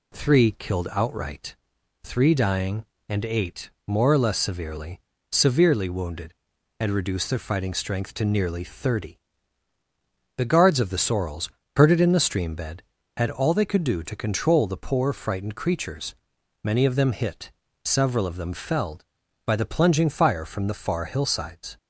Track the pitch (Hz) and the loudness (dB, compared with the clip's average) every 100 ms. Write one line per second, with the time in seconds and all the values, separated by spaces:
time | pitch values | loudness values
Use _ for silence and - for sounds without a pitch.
0 | _ - - 139 113 - - 90 87 98 | _ -6 4 6 6 2 -4 -4 -2 -2
1 | 117 - 71 69 - - _ _ _ _ | -2 -4 -8 -10 -16 -18 _ _ _ _
2 | - 120 143 151 101 95 95 107 - _ | -8 2 4 4 2 2 -2 -4 -8 _
3 | - 104 110 113 87 - - _ - 104 | -6 -4 -2 -2 -2 -6 -18 _ -4 2
4 | 131 151 117 98 - 87 80 78 80 90 | 4 4 2 0 -4 -4 -8 -8 -10 -12
5 | _ _ _ - 139 127 175 120 92 92 | _ _ _ 2 2 4 4 4 0 -4
6 | 87 82 80 _ _ _ _ _ 107 101 | -4 -6 -12 _ _ _ _ _ -2 0
7 | 95 92 - 127 - 101 92 90 - 95 | -2 -4 -2 -4 -2 -4 -2 -6 -4 -6
8 | 95 - 107 104 90 85 87 - 131 113 | -6 -2 0 2 0 -2 -8 -4 -2 -2
9 | - - _ _ _ _ _ _ _ _ | -4 -16 _ _ _ _ _ _ _ _
10 | _ _ _ - 120 160 185 139 98 90 | _ _ _ -6 2 6 6 4 0 -2
11 | - 110 82 78 - _ _ - 151 165 | -2 -2 -2 -6 -12 _ _ 6 6 6
12 | 175 175 - 98 85 80 78 87 _ _ | 4 4 2 -2 -4 -6 -8 -10 _ _
13 | _ - 117 - 135 175 208 196 147 90 | _ -4 -2 0 0 2 2 2 2 -2
14 | 95 107 107 101 - 165 101 95 - 131 | -4 -6 -4 0 2 4 2 -4 -2 0
15 | 131 131 - 95 101 - 170 180 - 76 | 0 -2 -4 -4 -6 -4 -2 -2 -4 -10
16 | - - _ _ _ _ 107 113 135 127 | -12 -14 _ _ _ _ -2 2 2 2
17 | 135 - 104 - - _ _ _ - - | 0 0 -4 -6 -20 _ _ _ -4 0
18 | 135 120 92 87 87 87 - 160 87 78 | 2 0 -2 -4 -6 -6 -4 -4 -4 -10
19 | _ _ _ _ - 107 110 - 175 156 | _ _ _ _ -2 -2 -2 2 2 4
20 | 165 - 160 85 80 - 98 104 - 82 | 0 2 2 2 -6 -4 -4 -4 -4 -4
21 | 82 135 139 - 82 85 - - | -4 -4 -2 -4 -8 -12 -18 -18